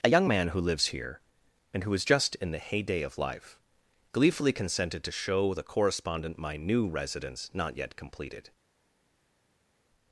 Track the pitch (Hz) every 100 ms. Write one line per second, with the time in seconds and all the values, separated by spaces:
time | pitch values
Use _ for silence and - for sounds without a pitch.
0 | - 165 190 101 87 92 85 78 - 67
1 | 62 69 _ _ _ _ _ 98 95 95
2 | - 139 - - 92 76 - 101 101 90
3 | 69 - 69 60 - - _ _ _ _
4 | _ 120 156 - 143 - 95 - 87 82
5 | - - - 95 98 87 - - 101 -
6 | - 82 80 80 78 76 82 120 101 76
7 | 69 85 69 62 - 92 80 62 65 -
8 | - - 73 - - _ _ _ _ _
9 | _ _ _ _ _ _ _ _ _ _
10 | _